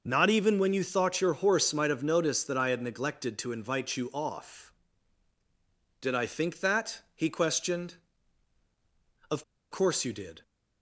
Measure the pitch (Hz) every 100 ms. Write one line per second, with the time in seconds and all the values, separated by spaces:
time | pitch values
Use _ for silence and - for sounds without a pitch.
0 | 120 135 185 220 202 202 190 196 175 196
1 | 185 - 185 147 196 175 - 151 147 131
2 | 147 170 156 123 - 131 127 123 123 117
3 | 139 - 123 104 127 117 107 135 - -
4 | 123 147 151 85 - - - _ _ _
5 | _ _ _ _ _ _ _ _ _ _
6 | 131 123 117 - 165 - 190 214 220 -
7 | _ _ 160 - 160 - - 175 175 -
8 | _ _ _ _ _ _ _ _ _ _
9 | _ _ _ 151 - _ _ - 190 -
10 | 127 104 95 - _ _ _ _